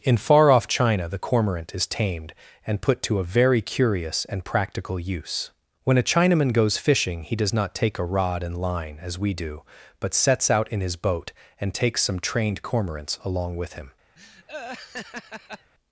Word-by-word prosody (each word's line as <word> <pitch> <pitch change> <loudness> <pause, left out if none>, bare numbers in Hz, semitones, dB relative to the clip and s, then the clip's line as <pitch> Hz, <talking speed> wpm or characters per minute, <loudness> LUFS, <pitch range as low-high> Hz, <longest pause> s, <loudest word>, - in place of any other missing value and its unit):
In 130 -4 +4
far 150 +7 +7
off 125 -3 +6
China 110 -8 +1
the 100 +3 -7
cormorant 100 -9 -1
is 90 - +1
tamed 85 -7 -4 0.3
and 105 -2 -3
put 130 -3 0
to 105 -3 0
a - - -1
very 120 +7 +3
curious 100 -8 -1
and 95 -2 -7
practical 95 +1 -3
use. 90 -2 -5 0.3
When 130 0 +4
a 125 - +4
Chinaman 170 -6 +4
goes 110 -3 +3
fishing 90 - +1
he 100 - -5
does 110 -2 0
not 105 -4 -1
take 110 -4 -1
a 90 - -1
rod 90 -1 -1
and 85 0 -6
line, 85 -4 -5
as 90 +1 -8
we 100 -1 -2
do, 80 -3 -8 0.4
but - - -3
sets - - +4
out 105 0 +3
in 105 -3 -4
his 90 -2 -3
boat 90 -1 -3 0.3
and 100 -1 -3
takes 120 +3 0
some 95 -2 0
trained 105 0 -2
cormorants 80 - -4
along 90 -2 -4
with 85 -1 -7
him. 65 -3 -15
95 Hz, 175 wpm, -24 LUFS, 85-115 Hz, 0.4 s, far